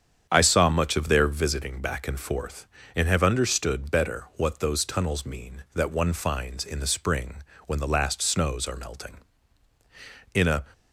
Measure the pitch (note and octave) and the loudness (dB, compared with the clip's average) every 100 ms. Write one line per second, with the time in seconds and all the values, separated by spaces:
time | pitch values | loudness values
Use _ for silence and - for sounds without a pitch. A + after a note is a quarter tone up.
0 | _ _ _ D#2+ E2 G2 E2+ D#2+ D#2+ - | _ _ _ 4 6 6 4 4 0 -2
1 | D2 D2+ D2 D2 D2+ C#2+ C2+ C2 C2 B1+ | 2 4 4 2 -2 -2 -6 -8 -6 -6
2 | - C#2 - C2+ - - - - - - | -6 -8 -6 -6 -6 -14 -20 -20 -6 -2
3 | E2 F2+ F2+ B2+ B2 - E2 C2+ C#2 E2+ | 2 4 4 4 2 2 0 -2 0 0
4 | D#2 A#1+ - - D#2+ - D#2 D2 - - | 0 -4 -12 -2 -2 0 -2 -2 -2 -2
5 | F2 C#2+ C2 C2 A#1+ C2 - E2+ D2 D#2+ | -2 -4 -6 -10 -12 -16 -8 -2 -2 0
6 | E2+ E2+ E2+ C2+ B1+ C2 - D2+ C2+ - | 0 0 -2 -4 -6 -8 -8 -4 -4 -2
7 | F2+ C#2+ B1+ - - - - D2 C#2+ D2 | 0 -2 -4 -14 -18 -20 -6 -4 0 0
8 | C#2 - - - D#2 B1+ C2 B1 - - | 0 -2 -2 0 0 -2 -6 -8 -12 -12
9 | - - _ _ _ _ _ _ _ - | -14 -16 _ _ _ _ _ _ _ -20
10 | - - - G2 F2 D2+ C#2 - _ | -20 -20 -2 2 4 2 -2 -20 _